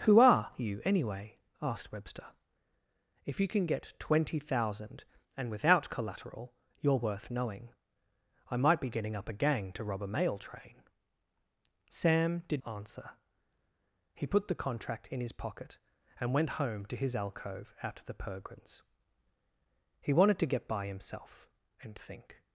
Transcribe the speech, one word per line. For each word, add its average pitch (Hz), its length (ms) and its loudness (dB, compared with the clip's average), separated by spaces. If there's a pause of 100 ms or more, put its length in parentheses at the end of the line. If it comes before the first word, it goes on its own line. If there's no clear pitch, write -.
"Who 208 140 10
are 196 380 8
you 104 260 -2
anyway?" 107 540 0 (240)
asked 123 300 -4
Webster. - 400 -10 (920)
"If - 160 -6
you 196 80 4
can 185 200 0
get - 320 -2
twenty 156 400 2
thousand 110 680 -2 (320)
and 123 140 -4
without 151 400 4
collateral 113 640 -6 (240)
you're 135 240 2
worth 104 260 -2
knowing. 117 400 -4 (800)
I 123 80 -2
might 139 240 4
be 127 80 -4
getting 110 260 -4
up 98 140 -6
a - 40 -8
gang 107 400 0
to - 100 -6
rob 101 180 -2
a 101 60 -4
mail 117 320 -2
train." - 420 -16 (1040)
Sam 165 600 2
did 139 180 -2
answer. 104 520 -10 (960)
He - 120 -4
put 196 220 2
the - 140 -2
contract 117 460 -6
in 131 120 -4
his 120 120 -4
pocket - 440 -10 (420)
and 123 140 0
went 147 260 0
home 107 280 -2
to 117 100 -6
his 123 180 -2
alcove 101 680 -6
at 110 140 -6 (100)
the 110 80 -10
Pergrins. - 680 -10 (1200)
He 143 140 0
wanted 196 240 6
to 165 80 2
get 127 200 -2
by 101 200 -2
himself - 640 -10 (320)
and 110 120 -14
think. - 460 -16 (140)